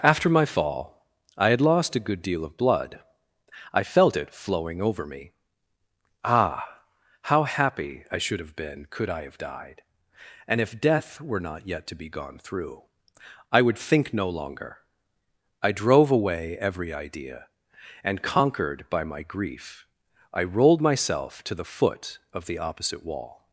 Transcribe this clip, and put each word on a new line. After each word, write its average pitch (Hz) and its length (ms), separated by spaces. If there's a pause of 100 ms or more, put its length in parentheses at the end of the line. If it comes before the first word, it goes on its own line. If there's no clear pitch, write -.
After 156 260
my 160 160
fall 73 600 (320)
I 98 140
had 123 100
lost 160 340
a 113 120
good 92 160
deal 87 200
of 76 140
blood. 90 420 (720)
I 98 120
felt 180 340
it 71 160
flowing 85 480
over 98 240
me. 69 260 (960)
Ah! 107 420 (580)
how 151 180
happy 78 680
I 92 60
should 90 220
have 80 160
been 73 340
could 101 220
I 80 100
have 69 160
died, 67 460 (640)
and 113 120
if 110 220
death 151 400
were 131 180
not 82 280
yet 85 200
to - 80
be 80 140
gone 71 300
through. 80 420 (680)
I 120 100
would 117 160
think - 340
no 101 160
longer. 71 520 (840)
I 101 100
drove 127 380
away 87 500
every 90 320
idea, 71 540 (580)
and, 98 200
conquered 87 680
by 82 140
my 78 180
grief, 80 640 (480)
I 90 80
rolled 123 400
myself 98 640
to - 100
the 87 180
foot - 460 (160)
of 90 120
the 82 140
opposite - 440
wall. 71 500